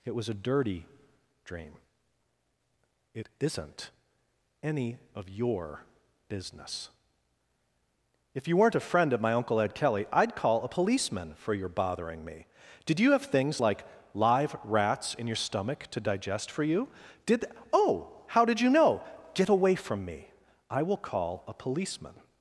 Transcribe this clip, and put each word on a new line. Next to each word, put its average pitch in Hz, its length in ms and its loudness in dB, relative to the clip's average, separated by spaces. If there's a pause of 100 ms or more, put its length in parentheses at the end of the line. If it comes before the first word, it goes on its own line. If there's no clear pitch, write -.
It 110 100 -6
was 113 140 -4
a 113 40 -4
dirty 104 520 -2 (580)
dream. 80 300 -12 (1400)
It 110 160 -10 (100)
isn't - 520 -6 (720)
any 131 340 -4 (180)
of 92 140 -10
your 95 520 -4 (480)
business. - 600 -10 (1400)
If - 140 -6
you 170 80 2
weren't 220 200 6
a - 40 4
friend 170 320 4
of 120 80 2
my 113 140 2
Uncle 120 260 2
Ed 107 160 2
Kelly, 107 360 2
I'd 202 240 4
call 113 280 2
a 127 60 -6
policeman 147 680 -2
for 107 200 -4
your 95 140 -4
bothering 87 560 -4
me." 80 220 -16 (380)
"Did 160 140 0
you 262 140 4
have 277 120 2
things 135 360 0
like 107 260 0 (280)
live 120 520 2
rats 107 500 0
in 117 120 -8
your 113 100 -4
stomach 107 540 -6
to 120 100 -6
digest 101 500 -4
for 156 140 -4
you? 180 240 0 (360)
Did" 226 200 0 (280)
"Oh! 330 540 0
How 233 180 4
did 226 160 2
you 247 80 4
know? 262 340 6 (320)
Get 190 140 2
away 190 280 4
from 98 280 -6
me. 80 260 -12 (380)
I 131 140 0
will 190 140 -2
call 90 500 -4
a 98 60 -12
policeman. 131 600 -8 (260)